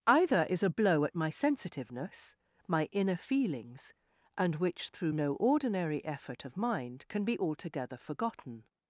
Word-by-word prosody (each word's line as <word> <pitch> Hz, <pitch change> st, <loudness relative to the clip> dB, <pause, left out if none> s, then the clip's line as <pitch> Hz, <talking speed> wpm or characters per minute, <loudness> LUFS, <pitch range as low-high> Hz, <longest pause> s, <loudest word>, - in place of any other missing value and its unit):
Either 305 Hz, -, +7 dB
is 185 Hz, 0 st, +1 dB
a 195 Hz, -, +5 dB
blow 170 Hz, -5 st, +4 dB
at -, -, -3 dB
my 160 Hz, -2 st, 0 dB
sensitiveness, 155 Hz, -, -3 dB, 0.3 s
my 155 Hz, -2 st, +2 dB
inner 195 Hz, -2 st, +2 dB
feelings, 150 Hz, -, -2 dB, 0.4 s
and 180 Hz, -4 st, +2 dB
which 175 Hz, +2 st, -1 dB
through 165 Hz, -5 st, -2 dB
no 150 Hz, -2 st, +1 dB
ordinary 205 Hz, -, +2 dB
effort 140 Hz, -4 st, -7 dB
of 130 Hz, -, -14 dB
mind 145 Hz, -, -2 dB
can 210 Hz, -1 st, -2 dB
be 235 Hz, +3 st, 0 dB
altogether 145 Hz, -5 st, -4 dB
forgotten. 145 Hz, -, -6 dB
165 Hz, 150 wpm, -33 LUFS, 145-205 Hz, 0.4 s, Either